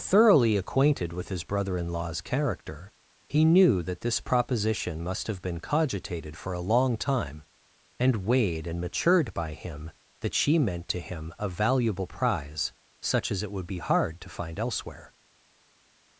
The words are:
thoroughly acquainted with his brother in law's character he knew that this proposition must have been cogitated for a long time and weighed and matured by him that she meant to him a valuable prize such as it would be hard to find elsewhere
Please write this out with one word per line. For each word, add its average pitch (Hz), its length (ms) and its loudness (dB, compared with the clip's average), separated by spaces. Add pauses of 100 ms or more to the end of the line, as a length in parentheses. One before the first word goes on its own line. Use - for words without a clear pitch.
thoroughly 160 560 6
acquainted 113 560 2
with 87 160 -4
his 92 160 -4
brother 98 340 -2
in 85 140 -2
law's 85 320 -4
character 95 680 -4 (380)
he 156 160 4
knew 160 380 6
that 90 200 -4
this - 180 -2
proposition 107 800 0
must 90 240 -4
have 95 160 -4
been 87 180 -4
cogitated 98 760 -2
for - 180 -6
a 87 80 -4
long 117 380 2
time 78 460 -4 (540)
and 120 280 2
weighed 95 400 2
and 85 160 -2
matured 165 500 2
by 78 220 -4
him 78 380 -8 (280)
that 107 140 -4
she 160 240 2
meant 90 320 0
to 90 100 -4
him 82 380 -8
a 104 100 -2
valuable 107 600 0
prize 80 680 -4 (260)
such - 320 -2
as 92 100 -2
it 98 100 -6
would 95 160 -6
be 92 100 -4
hard 95 420 0
to - 80 -14
find 85 320 -8
elsewhere - 540 -6 (1040)